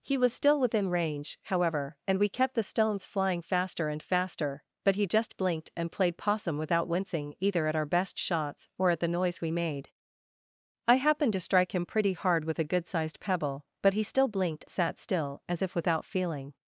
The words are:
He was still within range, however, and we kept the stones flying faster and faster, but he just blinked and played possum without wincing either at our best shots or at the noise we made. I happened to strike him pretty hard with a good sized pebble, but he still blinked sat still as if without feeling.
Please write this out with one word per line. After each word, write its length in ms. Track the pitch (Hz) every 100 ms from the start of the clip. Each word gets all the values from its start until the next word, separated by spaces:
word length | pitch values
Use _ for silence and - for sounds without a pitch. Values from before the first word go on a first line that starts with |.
He 160 | - 269
was 160 | 247
still 260 | - 285 294
within 300 | 254 220 196
range, 480 | 175 165 147 147 -
however, 540 | - 185 175 160 139 - -
and 120 | 190
we 100 | 208
kept 260 | - 262
the 80 | -
stones 420 | 208 - 220 202
flying 360 | - 202 190 175
faster 460 | - 180 185 - 156
and 140 | 151
faster, 640 | - 180 185 - 147 139 _ _
but 120 | -
he 100 | 185
just 320 | 202 214 226 -
blinked 340 | 185 165 -
and 160 | - 170
played 260 | - 180 170
possum 400 | - 208 - 147
without 300 | 156 170 -
wincing 480 | 175 196 160 147 -
either 280 | 196 180 156
at 80 |
our 100 | 156
best 320 | 151 175 190 -
shots 500 | - 165 147 - - -
or 100 | 185
at 100 | 170
the 80 | 170
noise 340 | 170 180 175
we 100 | 165
made. 400 | 165 170 143 - _ _ _ _ _ _ _ _ _ -
I 80 |
happened 380 | 254 285 302 269
to 60 | 190
strike 360 | - 185 185
him 100 | 185
pretty 280 | 175 220 196
hard 320 | 180 190 170
with 120 | 156 160
a 60 |
good 240 | 156 180 170
sized 320 | 170 160 -
pebble, 460 | - 180 151 139 _ _
but 100 | 196
he 100 | 196
still 240 | 214 - 269
blinked 380 | 202 180 156 -
sat 300 | - 170 -
still 460 | - 180 143 139 -
as 140 | 175
if 140 | 185 175
without 280 | 170 160
feeling. 520 | - 185 180 147 135 - _